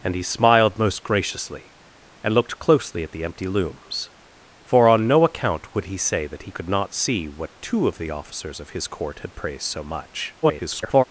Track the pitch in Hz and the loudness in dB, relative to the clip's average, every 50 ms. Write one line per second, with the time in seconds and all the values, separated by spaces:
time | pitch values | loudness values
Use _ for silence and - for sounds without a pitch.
0 | - 101 90 90 90 - - - 117 117 117 113 110 107 95 104 110 101 - - | -2 -2 -4 -2 -4 -4 0 4 6 6 8 8 6 4 2 2 0 0 0 -2
1 | _ - 110 101 92 - - - - - 73 67 - - - _ - - _ - | _ 0 0 0 0 -2 -6 -8 -8 -10 -10 -14 -14 -20 -20 _ -20 -20 _ -20
2 | - - - - - 107 110 107 - - - - - - 160 139 - - - 87 | -20 -20 -18 -6 -2 2 2 2 2 2 -8 -4 2 4 4 4 2 -4 -6 -6
3 | 80 - - 80 80 85 82 - 92 92 98 101 90 73 65 - - - - - | -6 -6 -6 -6 -6 -6 -6 -6 -6 -2 0 0 0 0 -4 -12 -14 -12 -10 -10
4 | - - - - - _ _ - - _ - _ - - - 123 117 113 113 110 | -10 -12 -16 -20 -20 _ _ -20 -20 _ -20 _ -4 4 6 6 8 8 6 6
5 | 110 113 135 160 165 160 - - - 110 85 78 - - - 104 90 87 95 92 | 6 4 6 6 6 4 2 -2 -2 -2 -2 -2 -6 -6 -6 -6 -4 -4 -6 -4
6 | - - 104 82 76 73 73 - - - - - 82 82 98 98 98 - - - | -2 -2 -2 -2 -4 -6 -10 -12 -14 -12 -12 -10 -4 -2 -2 -2 -2 -2 -4 -4
7 | - - 127 95 80 76 71 78 82 - _ - - - - 220 165 104 - - | -2 -2 -2 -4 -4 -8 -8 -10 -10 -10 _ -16 -8 -4 -2 0 0 0 0 -2
8 | 85 78 76 73 - - - - - 78 71 - 76 - - 90 - - - - | -8 -6 -6 -8 -10 -10 -10 -10 -10 -10 -12 -12 -14 -10 -8 -8 -6 -6 -6 -8
9 | 82 73 71 - - 90 - - - 80 71 69 - - - 80 76 73 80 76 | -8 -8 -8 -10 -12 -14 -12 -8 -8 -8 -8 -6 -6 -6 -6 -6 -8 -8 -8 -10
10 | - - - - - - - - - 151 - - 113 - - - - - - 135 | -10 -10 -10 -10 -10 -10 -6 0 0 0 0 0 -8 -8 -6 -8 -6 2 4 4
11 | 127 _ | 4 _